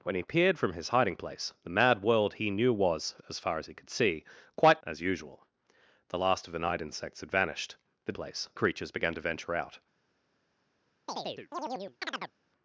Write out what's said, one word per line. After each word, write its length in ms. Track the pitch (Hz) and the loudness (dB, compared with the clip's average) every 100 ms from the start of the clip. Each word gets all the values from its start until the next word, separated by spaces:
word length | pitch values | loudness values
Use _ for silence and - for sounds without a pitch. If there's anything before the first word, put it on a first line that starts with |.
When 120 | - | -2
he 80 | 95 | -2
peered 340 | 87 165 185 165 | 0 2 4 2
from 160 | 107 | -2
his 160 | 85 78 | -2 0
hiding 260 | 123 107 | 2 2
place, 380 | 80 80 67 - - | 0 -8 -8 -10 -10
the 60 | 85 | -2
mad 320 | 92 127 107 | 4 6 6
world 340 | 101 113 101 | 4 4 4
he 140 | - 107 | 0 -2
knew 240 | 98 123 | 2 2
was, 420 | 107 95 80 - - - | 4 2 2 -4 -12 -14
as 100 | - | -6
far 200 | 92 80 | -4 -4
as 80 | 78 | -6
he 80 | |
could 140 | - - | -16 -12
see, 340 | - 113 78 - - - | 2 2 2 -10 -20 -16
quite 280 | - 160 156 | 6 6 6
as 160 | - 76 | 0 -4
usual. 460 | 87 85 76 65 _ _ _ _ _ _ _ | -2 -2 -6 -18 _ _ _ _ _ _ _
The 100 | 87 | 0
last 280 | 92 90 - | 2 2 -2
of 60 | |
the 60 | 82 | -4
night 240 | 85 85 | -2 -2
insects 400 | 78 - 73 - | -6 -10 -12 -12
had 100 | 76 | -2
vanished. 440 | 95 90 71 - - _ _ | 0 0 -4 -10 -12 _ _
The 80 | - | -10
place 380 | 98 76 - - | -8 -10 -10 -12
creatures 380 | - 101 - 82 | 0 0 0 -8
began 240 | - 85 | -2 -2
to 60 | 82 | -2
venture 340 | 82 80 - | -4 -4 -4
out. 260 | 85 71 - _ _ _ _ _ _ _ _ _ _ _ _ - 220 156 104 170 302 285 262 233 120 - 226 180 _ _ _ | -4 -4 -12 _ _ _ _ _ _ _ _ _ _ _ _ -8 -6 -6 -10 -10 -8 -6 -8 -8 _ -10 -8 -10 _ _ _